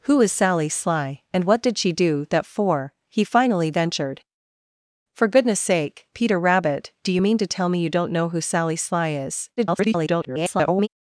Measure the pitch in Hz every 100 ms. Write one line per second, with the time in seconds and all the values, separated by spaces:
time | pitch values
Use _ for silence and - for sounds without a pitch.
0 | - 285 208 - 190 170 151 - 185 160
1 | 135 139 _ 185 175 233 247 214 185 165
2 | 175 147 147 165 - - 202 147 135 _
3 | _ - 208 240 254 190 160 156 165 -
4 | 139 127 _ _ _ _ _ _ _ _
5 | _ - 226 254 240 196 - 175 147 -
6 | _ - 233 185 180 185 165 143 - _
7 | - 180 196 220 190 - 180 180 165 175
8 | 175 165 165 170 156 175 165 165 - 175
9 | 165 143 139 - - - 196 175 208 185
10 | 156 170 151 131 170 190 151 190 208 _